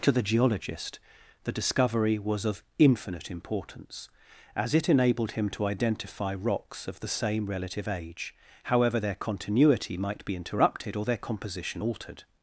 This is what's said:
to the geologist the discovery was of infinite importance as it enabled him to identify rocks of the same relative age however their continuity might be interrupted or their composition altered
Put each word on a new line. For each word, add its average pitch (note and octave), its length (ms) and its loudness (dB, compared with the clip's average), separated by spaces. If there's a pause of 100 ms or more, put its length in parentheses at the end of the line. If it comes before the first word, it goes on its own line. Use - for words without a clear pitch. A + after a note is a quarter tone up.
to C#3+ 100 6
the A#2+ 120 2
geologist G#2+ 720 0 (460)
the - 80 -4
discovery A2 640 0
was G#2 260 -2
of G#2 200 -2 (160)
infinite A#2 500 4
importance - 800 -8 (460)
as A2+ 180 -2
it D#3+ 160 2
enabled B2 440 4
him G#2+ 160 -2
to G2+ 180 -2
identify G#2 680 -2
rocks G2 540 -4
of F#2 140 -10
the A2 60 -8
same G#2+ 380 -2
relative F#2+ 420 -4
age E2+ 460 -8 (300)
however A#2+ 360 2
their G2+ 160 -2
continuity G#2+ 840 2
might G2 260 -4
be G2+ 100 -2
interrupted - 600 -2
or G#2 100 -2
their A#2 140 0
composition G2+ 640 -6
altered - 420 -6 (200)